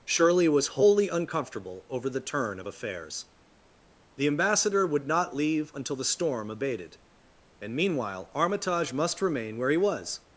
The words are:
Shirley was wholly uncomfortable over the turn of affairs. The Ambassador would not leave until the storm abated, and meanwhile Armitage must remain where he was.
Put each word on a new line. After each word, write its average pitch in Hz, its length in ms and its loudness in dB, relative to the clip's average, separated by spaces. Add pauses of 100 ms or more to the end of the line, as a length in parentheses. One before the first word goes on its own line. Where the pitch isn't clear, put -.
Shirley 170 420 4
was 147 200 4
wholly 202 420 4
uncomfortable 127 800 -4
over 131 200 -4
the 127 120 -4
turn 117 380 -4
of 95 80 -10
affairs. 90 600 -10 (920)
The 139 120 0
Ambassador 196 580 4
would 143 220 0
not 165 280 0
leave 151 380 0
until 139 220 -6
the 131 80 -6
storm 120 460 -2
abated, 110 480 -6 (640)
and 110 140 -8
meanwhile 123 580 -2
Armitage 170 600 0
must 151 300 -2
remain 117 360 -2
where 127 120 0
he 151 60 4
was. 170 440 -2 (160)